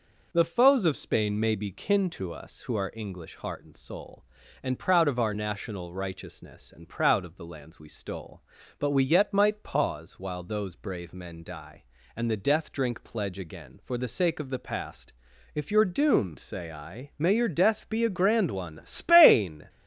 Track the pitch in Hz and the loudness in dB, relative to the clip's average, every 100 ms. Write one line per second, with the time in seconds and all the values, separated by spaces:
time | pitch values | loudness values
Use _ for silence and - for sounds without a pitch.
0 | _ _ _ 165 165 - 262 277 180 135 | _ _ _ 2 2 6 6 6 2 0
1 | - 110 104 104 113 107 104 - - 202 | 0 0 2 2 0 0 -4 -6 2 2
2 | 185 - 92 80 - - - 110 95 110 | 2 -4 -6 -6 -12 -12 -4 -2 -2 -4
3 | 104 90 80 - 101 85 78 - - 92 | -8 -8 -10 -8 -8 -8 -12 -18 -10 -10
4 | 73 - _ _ - - 131 131 - 180 | -10 -16 _ _ -20 -10 -6 -4 2 4
5 | 156 123 110 104 107 104 - 101 87 92 | 4 2 0 0 -4 -4 -6 -6 -6 -4
6 | 95 95 90 - 78 67 - - 85 - | -4 -6 -10 -12 -16 -16 -18 -16 -14 0
7 | 156 110 90 87 85 80 76 - 78 - | 2 2 0 -10 -10 -10 -12 -16 -16 -12
8 | - 87 - - _ - - _ 147 139 | -8 -6 -8 -16 _ -20 -20 _ 0 2
9 | 131 170 208 196 208 208 - - 107 76 | 4 2 4 2 2 0 -2 0 0 -4
10 | 82 - 92 90 90 104 101 - 101 90 | -12 -8 -6 -6 -4 -4 -4 -6 -8 -6
11 | 87 92 87 85 82 82 76 - _ _ | -8 -10 -10 -10 -10 -10 -12 -18 _ _
12 | - - 117 107 135 156 - - 127 117 | -14 -4 0 0 2 2 0 -2 -2 -2
13 | - 110 101 92 85 85 67 67 - 123 | -8 -4 -4 -4 -8 -10 -12 -18 -6 -4
14 | 123 - 175 156 135 131 - 107 78 - | -4 0 -2 0 -6 -6 -4 -6 -6 -12
15 | - _ _ - - 151 - 214 202 180 | -20 _ _ -20 -8 -8 0 2 2 2
16 | 302 190 95 76 - 101 85 76 78 98 | 4 4 2 -8 -8 -8 -6 -8 -10 -12
17 | 143 - 165 226 233 147 196 214 - 226 | -14 -2 2 2 0 4 2 2 -6 -2
18 | 233 175 190 226 180 98 87 78 - - | 0 2 2 4 2 -2 -6 -10 -10 -8
19 | - 339 311 127 95 78 - _ | 6 10 10 8 2 -6 -16 _